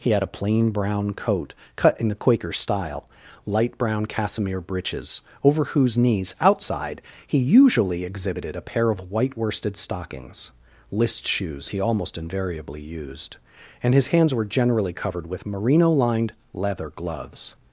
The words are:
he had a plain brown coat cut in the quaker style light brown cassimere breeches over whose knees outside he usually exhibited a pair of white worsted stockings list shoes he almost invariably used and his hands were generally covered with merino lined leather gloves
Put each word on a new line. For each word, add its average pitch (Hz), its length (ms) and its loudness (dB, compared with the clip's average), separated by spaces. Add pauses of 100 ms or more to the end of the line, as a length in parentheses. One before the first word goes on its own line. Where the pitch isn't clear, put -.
he 123 100 2
had 101 120 4
a - 140 -8
plain 110 340 2
brown 101 420 -2
coat 95 400 -2 (220)
cut - 260 2
in 120 60 0
the 104 80 0
quaker 110 360 0
style 85 560 -4 (380)
light 110 320 0
brown 107 280 0
cassimere 95 600 -2
breeches 87 560 -4 (220)
over 147 220 6
whose 127 320 2
knees 117 420 2
outside 156 640 0 (260)
he 156 100 0
usually 123 680 4
exhibited 90 500 -4
a 78 140 -10
pair 117 220 2
of 92 200 -6
white 117 260 -2
worsted 107 380 -2
stockings - 760 -6 (380)
list - 380 2
shoes 78 480 -2
he 98 60 -2
almost 101 360 -2
invariably 82 640 -6
used 76 580 -10 (440)
and 123 100 2
his 131 140 6
hands 165 260 4
were 113 120 0
generally 110 480 2
covered 87 340 -6
with 90 180 -8
merino 123 460 2
lined 117 400 2 (220)
leather 95 380 -4
gloves 78 680 -6 (160)